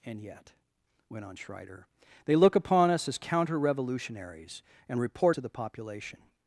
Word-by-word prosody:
"And 115 -4 -13
yet," 100 -2 -19 0.6
went 110 -2 -13
on 95 -2 -16
Schreider, - - -16 0.4
"they 150 - +2
look 195 +5 +7
upon 185 -3 +4
us 170 -4 -1
as 135 - -4
counter 170 -1 -2
revolutionaries 120 - -6 0.2
and 125 - -5
report 165 +8 +1
to 155 -4 -1
the 120 - -10
population. 110 -2 -12
125 Hz, 160 wpm, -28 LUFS, 105-165 Hz, 0.6 s, look